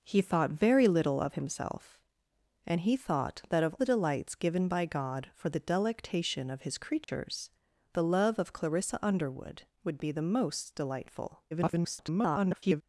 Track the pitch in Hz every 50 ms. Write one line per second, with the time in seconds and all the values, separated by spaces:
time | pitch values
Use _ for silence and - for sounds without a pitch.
0 | _ - - 196 185 - - 165 156 - 151 151 208 226 254 269 254 208 170 165
1 | 156 147 139 139 - 143 - 147 143 135 - - - - - - - - - _
2 | _ _ _ _ _ _ _ _ _ _ _ _ _ - 170 170 170 214 254 262
3 | - - 165 139 127 - - - - _ - 165 160 160 - - 262 262 247 226
4 | 180 151 143 131 - - - _ - 170 165 185 185 180 180 175 175 160 - 147
5 | 135 131 131 135 131 - _ - - 165 143 156 - - 170 185 202 226 226 -
6 | - - - 175 170 - - 147 131 131 135 135 - 143 - - - - 311 311
7 | - - - 131 - - - - - - _ _ _ _ _ _ _ _ _ 175
8 | 165 170 175 185 202 226 226 - 175 - - - - 156 156 180 196 - - -
9 | - 208 196 180 156 135 131 - - - - - - _ _ _ _ 180 151 135
10 | - 151 143 151 156 170 208 262 226 147 - - - - _ - 147 135 131 131
11 | - - - - - - - - _ _ 156 165 170 - - 170 170 - - -
12 | _ - 160 196 240 175 147 196 196 190 180 - - 190 165 151 _